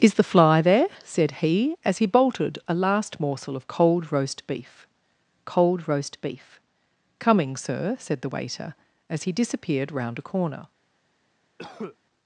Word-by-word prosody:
'Is 225 -4 +8
the 215 - +5
fly 160 -4 +6
there?' 205 - +6 0.2
said 160 -6 0
he, 200 - +2
as 195 -2 +1
he 220 - +3
bolted 250 +4 +3
a 175 - -1
last 195 +4 0
morsel 140 -2 -4
of 130 0 -11
cold 170 -1 +2
roast 140 -1 -3
beef - - -10 0.6
cold 175 -1 +2
roast 145 -1 -3
beef. - - -10 0.6
'Coming, 195 - +3
sir,' 180 - -4
said 150 - -6
the - - -4
waiter, 65 -3 -8 0.3
as 155 -2 -6
he 185 - -2
disappeared 165 - -2
round 120 -5 -5
a - - -10
corner. 180 -6 -5
170 Hz, 145 wpm, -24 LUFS, 145-195 Hz, 0.6 s, Is